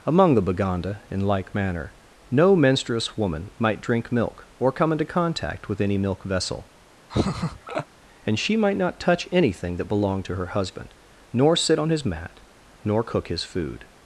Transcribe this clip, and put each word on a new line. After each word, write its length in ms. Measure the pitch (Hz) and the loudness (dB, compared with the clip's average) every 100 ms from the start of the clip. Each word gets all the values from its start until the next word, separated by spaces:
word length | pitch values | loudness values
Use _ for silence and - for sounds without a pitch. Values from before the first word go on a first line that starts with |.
Among 300 | - 170 185 | 4 4 6
the 80 | 120 | 6
Baganda, 640 | 90 92 98 90 90 101 - | 2 0 0 -2 -4 -8 -8
in 80 | 95 | -2
like 340 | 98 98 92 | 0 0 -2
manner, 400 | 104 98 85 67 - - - - | -4 -2 -4 -8 -14 -20 -20 -2
no 240 | 127 185 | 4 6
menstruous 640 | 190 135 135 - 117 - - | 6 4 2 -2 -4 -4 -4
woman 320 | 101 78 98 - | -2 -2 -8 -2
might 220 | 113 101 | 0 0
drink 300 | - 117 - | -2 -2 0
milk 360 | 120 104 - - - | -2 -2 -6 -20 -2
or 140 | 127 | -2
come 200 | - 160 | 2 0
into 140 | 156 | 0
contact 640 | 156 185 170 160 76 85 - | -2 -2 -2 -4 -8 -8 -8
with 100 | 101 | -2
any 160 | 101 98 | 0 0
milk 240 | 98 92 | 0 -4
vessel; 480 | 98 92 - - - - _ - - - 196 - 170 - - - - _ - - - | -4 -4 -4 -8 -12 -20 _ -20 -6 -2 -2 -4 -8 -8 -10 -10 -10 _ -20 -8 -4
and 120 | 107 | -2
she 160 | - | 0
might 220 | 220 202 196 | 2 2 2
not 240 | 180 - | -2 0
touch 260 | - 175 - | 0 0 2
anything 460 | 180 143 87 87 87 | 2 2 0 -6 -4
that 80 | 90 | -2
belonged 400 | 104 98 95 | 0 0 -2
to 100 | 92 | -4
her 140 | 92 87 | -6 -2
husband, 480 | 104 95 - - - - - - | -2 -4 -8 -18 -20 -20 -20 -6
nor 240 | 117 147 | 2 4
sit 240 | 165 - 156 | 4 2 2
on 120 | 156 | 2
his 120 | 160 | 0
mat, 380 | 113 80 87 - - - - - | -2 -6 -10 -18 -20 -20 -20 -8
nor 200 | 107 107 | -2 0
cook 240 | 117 98 - | 0 -4 -2
his 180 | 85 | -8
food. 400 | - 95 73 57 - - | -6 -6 -6 -8 -18 -20